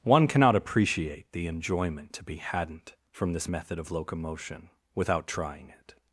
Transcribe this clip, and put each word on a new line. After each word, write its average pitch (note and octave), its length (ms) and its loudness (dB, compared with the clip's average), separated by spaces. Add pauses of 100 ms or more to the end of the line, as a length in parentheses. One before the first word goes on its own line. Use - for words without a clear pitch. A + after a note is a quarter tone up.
One D3 240 6
cannot C3+ 280 6
appreciate E2+ 760 0
the E2+ 140 -4
enjoyment E2 680 -2
to - 100 -14
be D#2 140 -10
hadn't D#2+ 580 -6 (160)
from F2+ 220 -2
this E2+ 180 -4
method E2 320 -6
of D#2 100 -10
locomotion D#2+ 800 -8 (240)
without F#2+ 320 0
trying D2 440 -8
it. - 240 -20 (180)